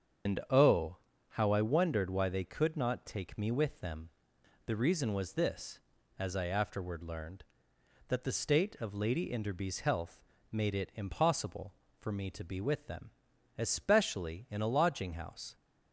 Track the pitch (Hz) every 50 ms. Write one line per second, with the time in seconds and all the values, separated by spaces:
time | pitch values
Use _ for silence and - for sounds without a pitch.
0 | _ _ _ _ _ 101 98 98 - - 135 131 147 135 113 87 80 80 87 -
1 | _ _ _ _ _ _ - - 110 104 104 104 110 110 135 170 185 175 123 104
2 | 95 90 92 95 95 95 90 95 92 _ - - 151 160 160 156 127 120 123 -
3 | _ - - 104 92 - - - 104 110 120 131 151 143 - - - 87 80 78
4 | 82 85 _ _ _ _ _ _ _ - _ _ _ - 113 104 120 156 185 160
5 | 147 113 101 98 95 - - 156 170 - - - - - - - _ _ _ _
6 | _ _ _ - 98 92 87 95 90 87 92 104 107 - - 101 90 90 87 78
7 | 85 85 82 80 78 80 92 - - _ _ _ _ _ _ _ _ _ _ _
8 | - - 131 123 - 135 120 - - - 147 156 185 208 - - 120 101 101 101
9 | 104 110 127 160 180 - - 113 104 104 95 87 98 95 - - - 151 127 87
10 | 87 - - - - _ _ _ _ _ - 110 107 104 98 98 95 - _ -
11 | 101 92 - - 156 170 160 - - 95 - 92 90 95 _ _ _ _ _ _
12 | - 110 104 101 98 95 - - 85 82 95 92 101 131 151 - - - 87 82
13 | - 110 _ _ _ _ _ _ _ _ _ - 117 - - - - - 208 220
14 | 208 - - 101 87 80 82 92 123 _ 104 104 107 113 123 143 165 175 139 -
15 | 95 90 82 85 82 - - - - - - _ _ _ _ _ _ _